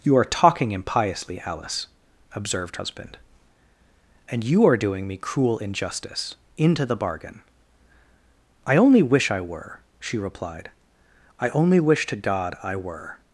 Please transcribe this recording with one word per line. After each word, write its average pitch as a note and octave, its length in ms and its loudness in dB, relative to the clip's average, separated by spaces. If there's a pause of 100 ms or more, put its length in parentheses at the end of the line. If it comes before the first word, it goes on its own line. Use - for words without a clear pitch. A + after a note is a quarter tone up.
"You C#3 140 4
are A#2+ 80 4
talking D#3 460 2
impiously, F#2 680 -4
Alice," - 440 -8 (480)
observed F#2+ 480 -6
husband. - 380 -12 (1080)
"And A#2+ 140 -4
you F3 220 4
are C3 140 6
doing G2 280 -2
me F#2+ 120 -8
cruel A#2+ 400 -2
injustice, - 800 -8 (200)
into D3+ 300 2
the A#2 100 -2
bargain." E2+ 460 -8 (1200)
"I C3 120 2
only B3 260 8
wish C3 280 4
I F#2+ 120 0
were!" E2+ 400 -12 (160)
she - 180 -6
replied; F2+ 540 -8 (680)
"I B2 120 -2
only F3 300 4
wish D3+ 260 2
to A2+ 100 -6
God F#2+ 460 -4
I G2 140 -6
were!" E2 420 -10 (140)